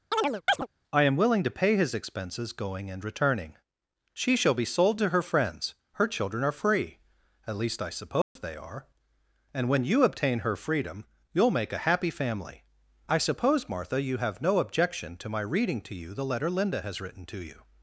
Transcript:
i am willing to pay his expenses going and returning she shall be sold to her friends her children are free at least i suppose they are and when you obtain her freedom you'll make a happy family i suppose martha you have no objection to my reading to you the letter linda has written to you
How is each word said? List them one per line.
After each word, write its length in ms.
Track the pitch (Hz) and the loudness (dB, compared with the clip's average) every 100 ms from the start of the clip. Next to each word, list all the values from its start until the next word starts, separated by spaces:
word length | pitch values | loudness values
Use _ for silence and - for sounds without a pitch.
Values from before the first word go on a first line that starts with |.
| _ 453 330 214 - 807 - _ _ | _ 0 2 0 0 0 -2 _ _
i 120 | 147 | 4
am 120 | 143 139 | 4 4
willing 260 | 226 220 | 4 4
to 60 | 143 | 0
pay 260 | - 196 208 | 2 2 4
his 180 | 151 | 2
expenses 580 | 110 - - 90 - 117 | -2 -6 -8 -6 -6 -8
going 380 | - 101 95 98 | -4 -4 -4 -6
and 140 | 92 | -6
returning 540 | 104 - 143 120 78 - _ _ _ _ _ | -8 0 2 2 -4 -14 _ _ _ _ _
she 220 | - - 254 | -4 0 4
shall 180 | 156 | 4
be 120 | 127 117 | 2 0
sold 320 | - 190 220 | 4 4 4
to 100 | 202 | 2
her 120 | 175 | 2
friends 520 | - 156 107 80 - - _ | 2 2 2 -2 -10 -12 _
her 140 | - 226 | -2 0
children 360 | - 98 110 | 0 -2 0
are 80 | 139 | -2
free 460 | - 208 202 92 - _ _ _ _ - | 0 0 2 -2 -10 _ _ _ _ -8
at 80 | 104 | -2
least 260 | 117 - | -2 -2
i 60 | 87 | -6
suppose 520 | - 101 139 - - | -8 -2 -2 -2 -6
they 180 | 85 76 | -10 -10
are 280 | 78 117 - _ _ _ _ _ _ | -10 -12 -14 _ _ _ _ _ _
and 160 | 139 123 | -2 2
when 160 | 139 123 | 2 2
you 180 | 247 | 4
obtain 360 | 240 - 139 120 | 4 4 0 2
her 180 | 113 101 | 0 -2
freedom 480 | - 156 87 95 - _ _ | -2 -2 -2 -8 -14 _ _
you'll 200 | 165 240 | 2 4
make 200 | 143 107 | 2 -2
a 160 | 98 - | -2 0
happy 220 | 175 170 | 2 0
family 540 | - 131 107 85 - _ _ _ _ - | -2 -2 -2 -6 -14 _ _ _ _ -2
i 80 | 156 | 0
suppose 540 | - - 254 294 - | 2 2 2 2 0
martha 320 | 90 87 131 | -6 -2 -2
you 160 | 139 123 | 0 -2
have 240 | 117 98 | -2 0
no 160 | 156 202 | 0 2
objection 580 | 104 - 175 - 82 87 | 0 0 0 -2 -10 -10
to 120 | 107 | -6
my 100 | 107 | -4
reading 400 | 104 170 233 120 | -2 -2 0 -4
to 140 | - | -6
you 200 | 92 82 | -10 -8
the 120 | 101 135 | -6 -4
letter 240 | 120 165 | -2 -2
linda 320 | 180 202 123 | 0 0 -2
has 180 | 101 90 | -4 -6
written 260 | 95 - 85 | -10 -10 -10
to 100 | 101 | -8
you 260 | 82 69 - _ | -10 -14 -20 _